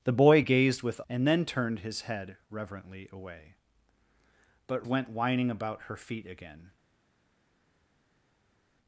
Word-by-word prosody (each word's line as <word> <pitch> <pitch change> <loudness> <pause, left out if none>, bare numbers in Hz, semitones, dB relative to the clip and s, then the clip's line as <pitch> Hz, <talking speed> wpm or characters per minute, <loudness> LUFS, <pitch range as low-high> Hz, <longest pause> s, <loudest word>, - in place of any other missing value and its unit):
The 130 - 0
boy 150 +5 +8
gazed 130 -1 +3
with 120 -2 -5
and 125 +2 -2
then 165 +2 +3
turned 115 -5 -3
his 110 0 -7
head 95 -4 -9
reverently 95 -3 -13
away. 85 -5 -17 1.1
But 130 -2 -5
Went 130 0 -2
whining 120 +2 -1
about 110 -1 -7
her 110 - -10
feet 110 0 -11
again. 90 -1 -18
115 Hz, 120 wpm, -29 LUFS, 95-125 Hz, 1.1 s, boy